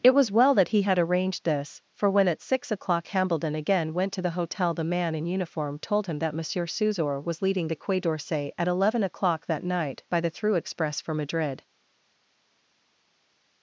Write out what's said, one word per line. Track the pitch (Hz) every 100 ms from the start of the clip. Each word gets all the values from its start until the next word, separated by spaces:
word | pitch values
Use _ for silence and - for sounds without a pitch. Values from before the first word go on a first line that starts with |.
It | 254
was | 262 226
well | 208 269
that | 233 180
he | 208
had | 196 180
arranged | 170 180 185 -
this, | 170 147 143 - _
for | _ 202
when | 196 190
at | 156
six | - 262 -
o'clock | 202 - 170 -
Hambledon | 190 185 165 156
again | 151 151 190 160
went | 160 190
to | 190
the | 175
hotel | 170 170 - 175
the | 170
man | 160 175 175
in | 156 165
uniform | 190 175 - 147 147
told | - 208 202
him | 151
that | 156
Monsieur | 160 160 180
Suzor | 170 - 214 202 147 139
was | 165 165
leading | 190 185 160
the |
Quai | 156 - 185
d'Orsay | 170 156 - 156 143 -
at | 175
eleven | 180 196 226
o'clock | 190 - 185 160
that | - 156
night | 180 180 147 - _
by | 170
the | 170
through | - 208
express | 190 - - 151 151
for | -
Madrid. | 156 147 165 151 135 _ _ _ _ _ _ _ _ _ _ _ _ _ _ _ _ _ _ _ _